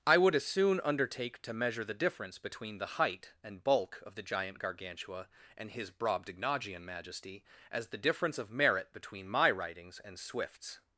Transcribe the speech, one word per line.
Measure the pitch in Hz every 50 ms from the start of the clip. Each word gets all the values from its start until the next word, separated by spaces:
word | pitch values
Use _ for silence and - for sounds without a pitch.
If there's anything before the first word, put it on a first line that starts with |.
| _
I | 147 160
would | 180 185 190 160
as | - -
soon | - - 190 196 196 190 185 -
undertake | 147 147 139 135 117 - - 123 120 - - -
to | 127 113
measure | 113 120 120 113 117 110
the | 104 107
difference | 104 165 180 - - 107 92 - -
between | - 104 - - 117 107 107 92
the | 95 - -
height | - 160 120 92 - - - - _ -
and | 107 101 92 _
bulk | 135 139 123 - - - - -
of | - 98
the | 110 101
giant | - - 95 95 95 95
Gargantua | - - 95 90 85 95 90 87 - - - 92 92 95 _ _ - - - -
and | - 110 107
his | 110 123 107 95
Brobdignagian | - _ 117 113 98 90 - - 90 90 104 131 143 135 113 104 92 87
Majesty, | 87 90 90 87 85 90 87 - - 98 98 101 _ - - - - -
as | - 117 113 -
the | -
difference | 104 104 147 165 - 180 160 147
of | - 117 98
merit | 113 131 147 131 101 92 - _ -
between | 107 - - 107 98 95
my | 95 104 131 160 151
writings | 107 92 87 85 85 85 87 90 - -
and | - 104 92
Swift's. | - - - - 120 90 - - - - - - - _ _ _